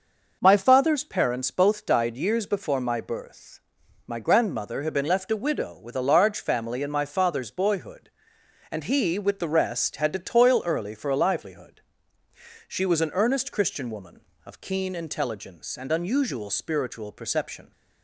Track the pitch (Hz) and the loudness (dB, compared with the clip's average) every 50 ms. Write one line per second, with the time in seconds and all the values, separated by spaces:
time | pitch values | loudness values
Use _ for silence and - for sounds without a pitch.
0 | _ _ _ _ _ _ _ _ - 185 202 190 - - 254 269 262 320 311 269 | _ _ _ _ _ _ _ _ 6 6 6 8 8 6 6 8 6 4 0 0
1 | - _ - 190 151 123 123 127 131 - _ - 185 202 214 - _ - 143 120 | -2 _ 0 0 2 2 0 -2 -4 -4 _ 4 4 4 4 0 _ 2 2 2
2 | 117 120 113 123 156 202 226 233 208 - 208 - - - 139 131 127 123 120 117 | 2 0 -2 -2 -2 0 0 -2 0 -2 -4 -4 0 -2 -2 0 0 -2 -2 -4
3 | 104 - 117 107 90 - - - - - - - _ _ _ _ _ _ - _ | -4 -4 -6 -6 -6 -12 -18 -20 -20 -20 -20 -20 _ _ _ _ _ _ -20 _
4 | _ - 120 117 104 156 180 233 233 196 135 113 104 - 117 131 147 160 135 143 | _ -8 -8 -6 2 4 4 4 4 2 -2 -4 -4 -4 -6 -4 -4 -2 -2 -2
5 | 139 151 180 190 - - 220 202 214 294 302 202 113 87 85 82 98 117 120 131 | 0 0 0 0 0 -4 -4 -2 0 -2 -2 -2 -4 -6 -8 -14 -14 -6 -4 -2
6 | 127 135 147 170 196 214 202 - - - 135 117 113 117 120 131 143 143 147 147 | 2 4 4 4 4 2 0 -4 -2 -2 -2 -2 -2 -4 -4 -4 -4 -2 -2 -4
7 | 147 139 - 190 185 180 147 139 123 107 _ - 190 208 208 170 117 104 80 - | -4 -2 -2 0 0 0 0 -2 -6 -6 _ -2 0 0 0 -2 -6 -14 -16 -18
8 | _ _ _ _ _ _ _ _ _ _ _ _ _ - - 160 147 160 269 285 | _ _ _ _ _ _ _ _ _ _ _ _ _ -8 -8 -6 -2 0 0 0
9 | 233 170 170 202 185 202 196 - 175 151 156 160 123 104 120 - - - - - | 2 0 -2 0 -2 -2 -2 -2 -4 0 2 2 2 2 -2 -4 -4 -4 -2 -2
10 | 151 151 151 180 - - - 233 247 247 262 226 - 175 156 120 104 104 107 - | -2 -2 -2 -4 -8 2 4 6 6 6 6 2 2 0 -2 -2 -2 -6 -8 -6
11 | - 143 135 139 165 190 185 156 - 98 87 87 85 78 _ _ _ _ _ _ | -2 -2 2 2 2 2 2 -2 -4 -12 -16 -16 -20 -20 _ _ _ _ _ _
12 | _ _ _ _ _ _ _ - - - - - - _ - - 190 185 175 151 | _ _ _ _ _ _ _ -20 -20 -20 -20 -20 -18 _ -4 -4 0 2 2 2
13 | 160 156 - 180 214 240 262 262 - - - - 196 - - - 131 120 110 104 | 2 -2 0 0 0 2 0 -2 -4 -4 -2 -2 -2 -2 -2 -6 -6 -6 -6 -8
14 | 92 87 - - _ _ _ _ _ - - _ - - 190 190 190 190 185 170 | -10 -14 -20 -20 _ _ _ _ _ -18 -18 _ -8 -6 -4 -4 -4 -4 -6 -6
15 | 170 147 - 160 143 123 113 101 - 101 90 80 - - - - 131 131 160 165 | -8 -8 -4 -4 -2 -4 -4 -8 -10 -16 -16 -14 -12 -12 -10 -10 -2 -2 -2 -2
16 | 175 185 240 285 277 202 151 117 104 101 - - - - 160 151 131 120 - - | 0 0 0 0 0 0 -4 -6 -4 -4 -4 -4 -2 -2 -2 -2 -2 -4 -6 -8
17 | 107 104 - - 117 - - 160 139 - - - - - _ _ _ _ _ _ | -8 -10 -8 -8 -6 -2 -2 -2 -2 -4 -12 -16 -18 -20 _ _ _ _ _ _